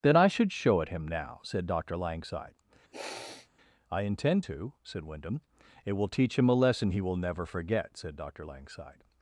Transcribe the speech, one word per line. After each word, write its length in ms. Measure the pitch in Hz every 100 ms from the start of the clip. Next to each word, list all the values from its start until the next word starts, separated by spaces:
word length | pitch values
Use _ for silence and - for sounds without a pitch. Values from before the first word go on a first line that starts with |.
Then 120 | 143
I 120 | 160 190
should 240 | - 214
show 300 | - 127 92
it 80 | 80
him 180 | 87 78
now," 340 | 82 69 -
said 240 | - 98 87
Doctor 320 | 82 - 85
Langside.', 560 | 87 82 - 90 - _ _ _ _ - - - - - _ _ _ _ _
I 100 | 90
intend 440 | 101 101 139 196
to," 300 | - 76 110 _
said 200 | - 92
Wyndham.' 380 | 78 76 85 139 _ _ - -
It 80 | -
will 160 | 101 101
teach 280 | - 127 -
him 100 | 123
a 60 |
lesson 380 | 123 127 120 104
he 100 | 98
will 160 | 92 90
never 300 | 90 87 82
forget," 500 | 92 85 110 - -
said 180 | 82
Doctor 300 | 76 73 -
Langside. 580 | 78 67 71 - 71 - _ _